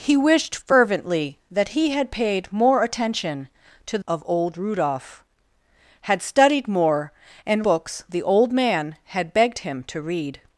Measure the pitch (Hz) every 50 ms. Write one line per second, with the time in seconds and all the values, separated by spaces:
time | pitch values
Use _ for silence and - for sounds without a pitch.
0 | - - 294 277 269 311 320 311 - - - - - - 269 254 240 202 202 156
1 | - 180 175 160 151 139 143 _ _ _ 180 202 202 196 220 302 320 302 277 285
2 | 269 269 - 214 240 214 202 190 185 - 196 208 233 254 269 233 220 233 - -
3 | 233 220 226 - - 165 147 139 135 - _ _ _ - _ _ _ - - 208
4 | 190 - 170 151 - - 175 170 170 170 165 170 185 214 214 185 156 143 135 131
5 | - - - - _ _ _ _ _ _ _ _ _ _ _ _ _ _ _ _
6 | - - 202 180 - - - 277 269 285 294 277 240 214 202 180 170 160 151 147
7 | 147 151 _ _ _ - - - _ - 214 214 214 208 170 165 - - - -
8 | - - - 175 - - 196 208 247 233 247 254 254 240 196 160 151 156 156 _
9 | _ _ - 190 170 160 _ 220 233 240 233 - - 170 135 127 127 - - 160
10 | 151 160 180 170 151 143 139 - _ _ _